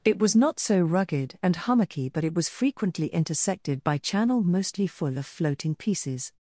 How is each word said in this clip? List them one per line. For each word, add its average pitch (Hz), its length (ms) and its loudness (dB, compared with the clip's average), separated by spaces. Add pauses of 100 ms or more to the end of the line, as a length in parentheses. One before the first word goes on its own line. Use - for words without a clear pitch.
It 208 140 4
was 196 180 2
not 277 240 4
so 190 220 2
rugged 160 600 0
and 180 120 2
hummocky, 185 540 0
but 160 160 -2
it 160 100 -2
was 165 140 0
frequently 202 600 -2
intersected 160 760 -2
by 147 140 2
channel 233 440 0
mostly 190 460 0
full 139 300 -4
of 139 80 -6
floating 156 500 -2
pieces. 135 560 -4 (260)